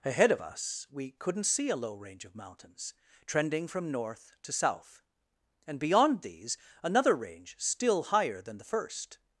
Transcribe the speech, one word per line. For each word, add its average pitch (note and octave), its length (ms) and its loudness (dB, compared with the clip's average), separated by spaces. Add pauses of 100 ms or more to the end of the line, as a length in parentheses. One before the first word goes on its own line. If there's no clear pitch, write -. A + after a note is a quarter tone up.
Ahead D3+ 280 6
of G#2+ 100 2
us - 480 -8
we C3+ 220 -6
couldn't F#3 320 -4
see C#4+ 260 0
a G#3 60 2
low A2+ 200 -4
range G2 300 -14
of F#2+ 100 -20
mountains, F#2+ 580 -14 (320)
trending D#3 420 0
from F3 240 -4
north A2+ 500 -6
to - 100 -10
south, - 500 -2 (680)
and D3 120 -8
beyond G3+ 420 4
these, F#2 360 -8 (240)
another G#3+ 340 4
range F2 440 -10
still G#3 440 2
higher D3 380 2
than G#2+ 160 -12
the G#2 60 -14
first. - 560 -6 (220)